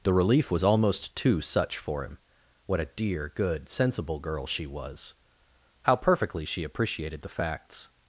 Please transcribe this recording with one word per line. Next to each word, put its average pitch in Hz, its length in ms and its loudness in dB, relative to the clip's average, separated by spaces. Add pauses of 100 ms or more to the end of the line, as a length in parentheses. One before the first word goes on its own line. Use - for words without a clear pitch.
The 95 100 2
relief 95 360 4
was 87 140 2
almost 107 520 4
too 101 260 4
such - 360 0
for 73 260 -6
him. 67 140 -12 (480)
What 92 140 0
a 78 160 -4
dear, 85 400 -2
good, 82 340 -2
sensible 82 500 0
girl 76 280 -4
she - 200 -6
was! 69 480 -10 (680)
How 131 140 4
perfectly 92 500 0
she - 180 -6
appreciated 78 580 -4
the - 60 -12
facts - 640 -6 (180)